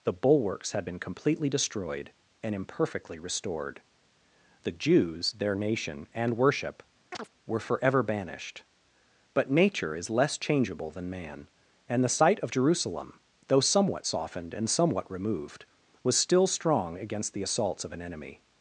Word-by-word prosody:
The - - 0
bulwarks - - +2
had - - -4
been 90 0 -8
completely 150 - -1
destroyed 95 - -2 0.3
and 110 -2 -4
imperfectly 95 -3 -5
restored: 90 +3 -5 0.8
the - - -3
Jews, 85 +1 +2
their 100 -2 -2
nation, 105 -8 -3
and 115 0 -1
worship, 135 +3 +2 0.6
were 115 0 -2
forever 130 +4 +2
banished; 105 -6 -6 0.7
but - - +1
nature 160 - +3
is 85 +5 -7
less 125 +6 +2
changeable 125 - -1
than 90 +1 -9
man, 75 -6 -11 0.4
and 120 +1 +2
the 125 - +2
site 160 - +5
of - - -4
Jerusalem, 155 +7 0 0.3
though 135 0 +5
somewhat 190 +8 +3
softened 85 -2 -4
and 110 +1 -3
somewhat 165 - +2
removed, 95 -5 -6 0.4
was 125 -1 +2
still 185 +1 +6
strong 145 - 0
against 105 +1 -5
the 100 - -5
assaults 95 - -1
of - - -10
an 85 - -10
enemy. 80 -6 -12
110 Hz, 145 wpm, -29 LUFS, 90-135 Hz, 0.8 s, still